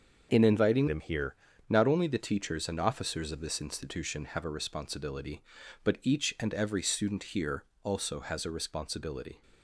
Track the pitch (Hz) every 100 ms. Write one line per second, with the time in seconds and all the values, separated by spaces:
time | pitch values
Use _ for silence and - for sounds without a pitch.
0 | _ _ _ 120 110 104 107 123 143 78
1 | - 78 69 - _ - - 110 117 160
2 | 170 120 - 101 - 80 - 82 95 -
3 | - 82 78 76 78 - 73 - 69 90
4 | - 76 71 - 82 76 - 76 71 73
5 | 71 69 71 71 _ - - - - -
6 | - 143 - - 110 95 107 101 - -
7 | 104 101 - 101 76 69 _ _ 104 98
8 | - 73 - 78 87 80 - 76 76 80
9 | 80 65 - - _ _